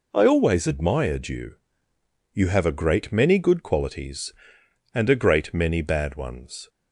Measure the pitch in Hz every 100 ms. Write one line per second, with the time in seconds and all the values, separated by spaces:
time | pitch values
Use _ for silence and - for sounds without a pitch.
0 | _ 208 220 294 185 87 82 69 85 139
1 | 113 69 65 64 58 - _ _ _ _
2 | _ _ _ - 90 98 85 76 82 82
3 | - 104 147 196 175 175 - 80 69 -
4 | 69 69 - _ - _ _ _ _ 123
5 | 107 131 104 78 - 85 82 85 76 78
6 | 73 76 64 62 64 - - _ _